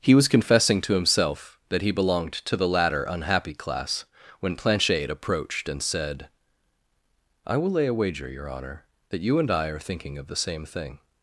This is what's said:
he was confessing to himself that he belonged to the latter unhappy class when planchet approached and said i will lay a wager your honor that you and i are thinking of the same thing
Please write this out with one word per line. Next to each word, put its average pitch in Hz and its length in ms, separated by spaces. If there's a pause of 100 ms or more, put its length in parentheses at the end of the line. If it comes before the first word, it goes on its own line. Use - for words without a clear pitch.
he 131 120
was 139 120
confessing 113 540
to 101 140
himself 87 640 (100)
that 92 140
he 101 80
belonged 92 420
to - 240
the 92 100
latter 85 360
unhappy 87 500
class - 520 (340)
when 92 160
planchet 95 560
approached - 580
and 71 140
said 73 440 (1200)
i 113 120
will 170 120
lay 170 160
a 127 80
wager 87 340
your 67 220
honor 65 340 (260)
that 95 100
you 120 200
and 147 120
i 78 160
are 78 120
thinking 76 380
of 71 100
the 85 100
same 80 280
thing 71 340 (240)